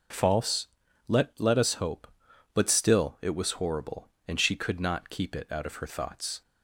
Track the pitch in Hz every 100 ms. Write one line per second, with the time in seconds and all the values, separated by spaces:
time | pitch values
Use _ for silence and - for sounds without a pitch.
0 | _ - 95 104 - - - _ _ _
1 | - 117 - - 110 120 117 - 85 -
2 | - _ _ - _ - 101 - - 110
3 | 71 - 92 82 92 - 87 78 71 -
4 | - _ - 82 - 98 - 90 90 87
5 | - - 92 76 - 76 76 - 76 -
6 | 67 - - - _ _